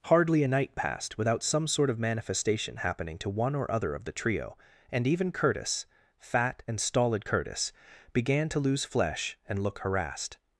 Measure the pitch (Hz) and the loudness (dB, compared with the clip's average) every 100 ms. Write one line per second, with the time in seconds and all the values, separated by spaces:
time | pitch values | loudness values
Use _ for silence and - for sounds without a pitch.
0 | - 165 165 156 135 135 135 - 71 - | 6 4 6 4 4 2 0 -2 -4 -4
1 | - - 110 113 - 151 156 - 139 113 | -8 -2 0 0 0 0 0 2 2 2
2 | 113 110 - 98 - 107 - - 90 87 | 0 -2 -2 -2 2 0 -2 -4 -4 -2
3 | 82 82 101 101 123 143 - 113 90 73 | -6 -4 -4 0 0 0 0 0 0 -4
4 | - - 117 92 58 - - _ _ 127 | -6 -4 -2 -2 -4 -14 -20 _ _ -2
5 | 123 170 185 - 147 80 - - - _ | 0 2 0 2 2 2 -4 -6 -8 _
6 | _ _ - 123 123 - - 110 - 131 | _ _ -2 0 0 -4 -6 -4 0 2
7 | 120 110 - 98 73 - - - - - | 4 2 0 -2 -2 -6 -6 -8 -20 -20
8 | - 127 120 139 156 151 139 135 - 123 | -2 0 2 0 0 0 2 0 0 0
9 | 85 78 - - - 101 101 - 98 95 | 0 -2 -6 -8 -6 -2 -2 -2 -2 0
10 | 78 - - - _ | -2 -6 -12 -12 _